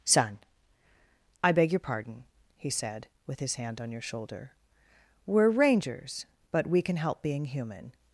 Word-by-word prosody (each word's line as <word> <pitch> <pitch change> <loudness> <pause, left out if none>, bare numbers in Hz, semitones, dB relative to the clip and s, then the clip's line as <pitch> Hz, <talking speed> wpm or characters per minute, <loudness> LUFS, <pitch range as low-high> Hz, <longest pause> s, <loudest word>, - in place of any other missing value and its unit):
"Son, 105 -2 +5 1.0
I 180 - +8
beg 170 -1 +5
your 190 - +2
pardon," 115 -3 -7 0.3
he 145 - -7
said, 110 -4 -4 0.2
with 135 - -9
his 135 -2 -2
hand 115 -1 -8
on 115 0 -8
your 115 0 -9
shoulder. 110 -2 -9 0.7
"We're 215 +2 +6
Rangers, 220 - +2 0.3
but 160 -1 +1
we 180 +1 +4
can 180 0 -2
help 155 -1 -3
being 145 -1 -3
human. 125 -8 -9
135 Hz, 155 wpm, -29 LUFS, 115-175 Hz, 1.0 s, I